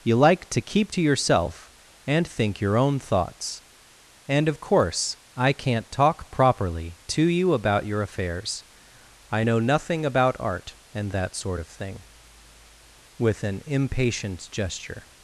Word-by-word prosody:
You 115 Hz, -1 st, +3 dB
like 155 Hz, +8 st, +6 dB
to -, -, 0 dB
keep 205 Hz, 0 st, 0 dB
to 185 Hz, -, -2 dB
yourself 145 Hz, -4 st, +2 dB, 0.3 s
and 160 Hz, +5 st, +3 dB
think 105 Hz, -6 st, -2 dB
your 100 Hz, +2 st, +1 dB
own 135 Hz, +1 st, +3 dB
thoughts. 95 Hz, -, -3 dB, 0.7 s
And 145 Hz, +3 st, +3 dB
of 155 Hz, 0 st, -1 dB
course -, -, +2 dB, 0.2 s
I 130 Hz, +2 st, +4 dB
can't 125 Hz, -6 st, -2 dB
talk 150 Hz, +4 st, +2 dB
properly 85 Hz, -10 st, +1 dB
to 155 Hz, -, +2 dB
you 175 Hz, +1 st, +3 dB
about 105 Hz, -5 st, +1 dB
your 105 Hz, 0 st, -2 dB
affairs. 95 Hz, 0 st, -5 dB, 0.7 s
I 110 Hz, +1 st, +1 dB
know 115 Hz, 0 st, +3 dB
nothing 155 Hz, +6 st, +1 dB
about 130 Hz, -2 st, +3 dB
art -, -, -6 dB, 0.2 s
and 105 Hz, -1 st, -6 dB
that 95 Hz, -2 st, -3 dB
sort 90 Hz, -3 st, -5 dB
of 85 Hz, -, -10 dB
thing 95 Hz, -2 st, -12 dB, 1.2 s
With 110 Hz, -2 st, 0 dB
an 95 Hz, -2 st, -5 dB
impatient 125 Hz, -, -2 dB
gesture. 105 Hz, -9 st, -7 dB
120 Hz, 145 wpm, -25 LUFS, 100-145 Hz, 1.2 s, like